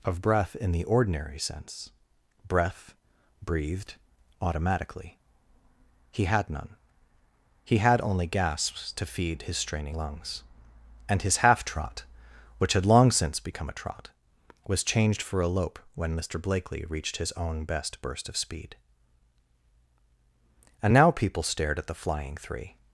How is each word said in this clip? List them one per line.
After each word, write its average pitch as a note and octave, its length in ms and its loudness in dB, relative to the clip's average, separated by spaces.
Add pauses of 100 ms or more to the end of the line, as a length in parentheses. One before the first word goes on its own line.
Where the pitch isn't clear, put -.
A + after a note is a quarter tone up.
Of F2 160 -2
breath G#2 360 0
in F#2+ 160 -2
the E2 140 0
ordinary E2 520 0
sense - 540 -10 (560)
breath, F2+ 480 -2 (480)
breathed E2+ 520 -4 (460)
automatically F2 800 -2 (920)
he G2+ 120 0
had G2+ 240 0
none. C#2+ 260 -10 (880)
He - 140 4
had A#2+ 240 6
only F#2 260 0
gasps - 680 -2
to - 120 -6
feed E2 380 -4
his - 140 -6
straining D2+ 400 -6
lungs, D#2 520 -8 (640)
and G2 140 2
his - 160 0
half A#2+ 260 6
trot, - 400 -8 (540)
which - 160 0
had F#2+ 120 2
long A#2+ 240 10
since D#2 300 -2
become D#2 280 -10
a - 40 -10
trot, - 380 -12 (580)
was G2 160 0
changed G#2+ 360 4
for - 200 -2
a F2 80 2
lope F2+ 320 -2 (160)
when E2 180 -2
Mister - 240 -6
Blakely F#2 500 -4
reached D#2 280 -6
his E2+ 160 -4
own D#2+ 320 -4
best D#2 380 -6
burst C2 260 -8
of - 80 -10
speed. - 400 -8 (2000)
And G#2+ 140 6
now C#3+ 180 10
people F2+ 320 -2
stared D2+ 360 -2
at - 80 -8
the D#2+ 80 -8
flying D2+ 420 -6
three. - 380 -10 (180)